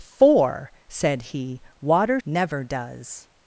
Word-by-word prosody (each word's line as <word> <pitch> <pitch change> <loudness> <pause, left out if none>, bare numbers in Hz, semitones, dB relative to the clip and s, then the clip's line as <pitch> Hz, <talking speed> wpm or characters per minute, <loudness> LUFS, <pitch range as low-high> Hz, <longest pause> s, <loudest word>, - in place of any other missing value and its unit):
"For," 280 +2 +4 0.2
said 145 -7 -2
he, 130 0 -10 0.2
"water 185 - +2
never 155 -3 -2
does." 125 - -10
145 Hz, 105 wpm, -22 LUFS, 130-180 Hz, 0.2 s, For